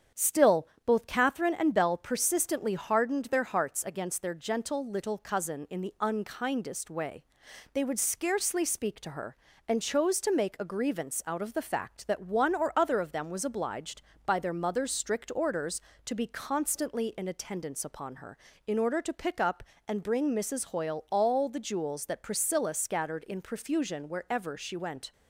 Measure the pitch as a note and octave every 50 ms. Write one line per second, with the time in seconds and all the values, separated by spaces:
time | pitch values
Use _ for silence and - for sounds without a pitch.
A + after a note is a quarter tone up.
0 | _ _ _ - - - - D#4+ C#4+ A3+ F3+ D#3+ D3 _ _ _ _ - A#3 A3
1 | - - - B3 B3 C4+ - - E4+ F4 E4 - D#4+ D#4 G#3+ G3+ F3 F3 F3 E3+
2 | - - B3+ - - - F4 E4+ - - D#4+ C4 - A3 G3 F3 - - A3 A3
3 | A#3+ A#3+ C#4 C#4+ B3+ - C4 B3+ B3 - - F#3 D#3 C3+ _ - - G3 D#3+ F#3+
4 | F#3 F3+ - - - F3+ F3 D#3+ - - A3 A#3 A3+ - D4 C#4 C#4 A#3 G3+ G3
5 | - G#3+ G#3+ G3 _ - G#3 F#3+ E3+ E3 D#3 C#3 D3 - F#3 F#3 F#3 E3+ - _
6 | G#3+ G#3+ A3 G#3+ G3+ - - - A#3+ C4 C#4 B3 F#3 C#3 - - - - D#3+ E3
7 | D#3+ C#3 - - _ _ _ _ - - - - - - _ C#4 C#4 B3+ C#4 G#3
8 | - - - _ - E4+ F#4+ G#4 - - - F4+ E4+ - - - - G#3 - -
9 | - E3 C#3+ C#3+ - A2+ - _ _ - - - _ - A3+ A3+ - - - C#4+
10 | D#4 F4+ F#4+ - - G#4+ G4 C#4+ G#3 F#3+ - - G3+ E3+ F#3+ G3+ B3 C#4+ A#3+ E3+
11 | C#3+ C3+ - - - D#3+ E3 E3+ G3+ A3 - D#4+ - - - - F#2 - _ -
12 | - - G3+ - F#3 F3+ G3+ A3+ B3+ D#4 F#4 E4 D#4+ D4 - D4 E4+ D#4+ C4+ G#3
13 | F3 D3+ D#3 D#3 D3+ E3 F3 F#3+ G#3+ C#4 A3+ G#3+ D#3+ B2 G2+ A#2+ D#3 - - -
14 | _ - - - - - F#3+ F3+ E3 F3+ E3+ E3+ F3 F3 F3+ B3 C4+ B3+ - -
15 | - - G#3+ A3+ - - B3 - E4 D#4 G#3 E3 C#3+ E3 - - - - - -
16 | _ - A#3+ G#3 A#3+ A3 - - - - C#4 D4 D4+ - - - D4+ - - A#3
17 | A3+ A3+ - - F#3 F#3 F3+ - - - G3+ F3+ D#3+ D3 C#3 - - D3 - -
18 | C#3+ C3 C3 C3+ - G#2+ - _ - - - _ _ - G#3 A3 A3+ A#3 B3+ E4
19 | E4 - - - - F4+ F4 - G3 F3 F#3 - - - - - _ - G#3+ G#3
20 | E3+ G3+ A3+ B3+ D4 D4 A#3+ G#3+ G3+ - C#4 B3+ - - - E3+ D#3+ D#3 D#3 D#3
21 | - _ F#3+ G3+ G#3+ A#3 B3 C4 C#4 C4+ A#3 B3 A3 - G#3+ F3+ D#3+ D3 D3 D3
22 | - - E3 - - - G#3 - - - D#4+ D#4 B3 E3 D#3 - - - G3+ E3+
23 | D#3 D#3 D#3+ D#3+ - - G3+ F#3 - - A#3 - - - D4 E4 C4+ F#3 F3 D3
24 | D3 D3+ E3+ F3+ - _ B3 B3 F#3 D#3+ C#3+ - - - F#3+ F3 F3+ F3 D3 C3
25 | - - _ _ _